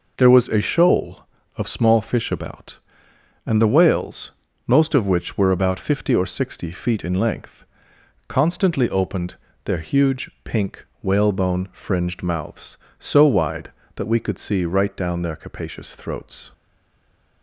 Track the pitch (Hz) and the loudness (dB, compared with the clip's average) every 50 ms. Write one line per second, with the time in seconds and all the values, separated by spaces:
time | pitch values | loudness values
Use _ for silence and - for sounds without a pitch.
0 | _ _ _ - 127 123 123 127 120 - - 107 104 - - - 170 175 123 - | _ _ _ 4 6 6 8 6 4 4 -2 -2 -2 0 2 2 4 4 4 0
1 | - 85 87 - _ _ _ _ _ _ _ - 104 - - - 117 113 113 113 | 0 -6 -14 -18 _ _ _ _ _ _ _ -8 -6 -6 -2 0 4 4 4 4
2 | 104 - - 120 - - 90 80 85 - - - - - - - _ _ _ _ | 2 0 -2 -2 -2 -2 -4 -4 -6 -10 -10 -14 -18 -20 -20 -20 _ _ _ _
3 | _ _ _ _ _ _ _ _ _ - 110 107 113 107 117 156 180 156 92 87 | _ _ _ _ _ _ _ _ _ 0 2 2 4 4 4 4 4 4 4 2
4 | 92 - - - - - _ _ _ _ _ _ _ - 120 143 160 - - 127 | -2 -6 -10 -12 -14 -14 _ _ _ _ _ _ _ 2 2 2 2 4 2 0
5 | 101 98 92 87 - - - - 98 95 92 87 95 92 92 - - - 147 - | 2 2 0 0 0 -4 0 2 2 2 4 2 0 0 -2 -4 -2 -4 -4 -2
6 | - - 127 95 92 85 - - 131 - - - - 82 82 - - 123 117 104 | 0 0 0 0 0 -2 -2 -4 -4 -4 -4 -8 -8 -8 -8 -4 -2 -2 -2 -2
7 | - 85 90 92 110 117 76 - - - - - - _ _ _ _ _ _ _ | -2 -2 -2 0 0 0 -2 -4 -10 -18 -20 -20 -20 _ _ _ _ _ _ _
8 | _ _ _ _ _ _ - 131 147 170 - - 196 180 - 143 123 - 92 95 | _ _ _ _ _ _ 0 0 0 0 0 0 0 0 2 2 0 2 2 0
9 | 95 - - 92 87 87 - _ _ _ _ _ _ - 95 85 - - - 139 | 0 0 -2 -6 -6 -6 -8 _ _ _ _ _ _ -4 -4 -4 -4 0 2 2
10 | 139 135 131 127 - - _ _ _ - - 113 101 95 - - - _ _ _ | 2 2 0 -4 -8 -14 _ _ _ -4 -2 -2 -2 -2 -6 -14 -20 _ _ _
11 | - 95 98 101 107 107 98 98 92 92 90 90 95 - _ - - - 98 90 | -2 0 2 2 2 2 2 0 0 0 0 -2 -4 -6 _ -18 -4 -2 -2 0
12 | 90 87 - - - 87 85 78 76 - - - - - - _ _ _ _ _ | 0 -2 -4 -4 -4 -4 -4 -4 -6 -8 -12 -16 -18 -20 -20 _ _ _ _ _
13 | - - - 143 151 147 113 92 80 76 80 78 - - _ _ _ _ _ - | -10 2 4 4 6 6 4 2 0 0 -4 -8 -10 -14 _ _ _ _ _ -8
14 | 101 101 113 117 - - 95 - - - 104 95 90 85 90 98 101 98 _ - | -2 -2 -2 -2 0 -4 -6 -6 -4 -2 -2 0 0 0 0 0 0 -2 _ -4
15 | 92 87 87 87 87 85 78 - - 78 - - 85 80 - - - - - - | -4 -2 -2 -2 -4 -4 -6 -8 -12 -16 -10 -8 -10 -8 -8 -10 -10 -12 -12 -10
16 | - 85 76 64 - - - - - - - _ _ _ _ _ _ _ _ _ | -8 -8 -8 -8 -8 -12 -12 -12 -12 -14 -16 _ _ _ _ _ _ _ _ _
17 | _ _ _ _ _ _ _ _ | _ _ _ _ _ _ _ _